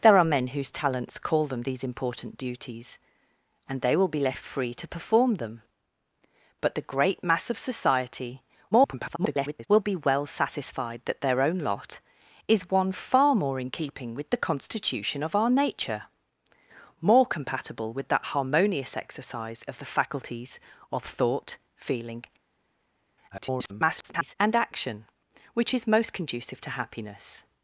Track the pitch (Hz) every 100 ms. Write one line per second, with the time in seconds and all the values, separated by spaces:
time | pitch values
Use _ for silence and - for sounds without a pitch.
0 | 226 202 165 139 123 143 135 - 143 127
1 | - - - 156 147 123 123 127 131 123
2 | 123 117 113 - 127 123 - 113 120 -
3 | _ _ _ _ _ _ - 135 123 156
4 | 185 151 135 - - - 123 120 - 165
5 | - 226 254 185 113 113 _ _ _ _
6 | _ _ _ _ _ _ 143 - - 135
7 | 160 - 180 170 - 226 - 240 160 131
8 | 123 - 123 127 _ _ _ 220 269 123
9 | - - 175 139 135 - - 208 202 185
10 | 139 139 147 - 139 - - - 120 117
11 | - - 135 127 139 180 135 101 - -
12 | _ _ _ - - 214 - 190 190 185
13 | - 262 285 240 143 131 127 - 147 -
14 | 123 117 143 - - 147 - 214 - 117
15 | 104 139 156 208 233 254 285 - - 107
16 | - _ _ _ _ _ _ - - _
17 | 170 247 247 - 135 131 - 117 110 120
18 | 131 156 - 143 131 151 208 165 127 -
19 | - - - 120 113 113 - 135 135 -
20 | 135 135 - 117 123 - - - - 131
21 | - - 120 131 - - _ _ - 123
22 | 117 117 - _ _ _ _ _ _ _
23 | _ _ _ 95 - 127 - 104 107 -
24 | - - - - 214 233 - - 131 107
25 | 110 _ _ - - - 233 247 220 214
26 | 220 - 160 120 - - - 127 117 -
27 | 104 98 - - _ _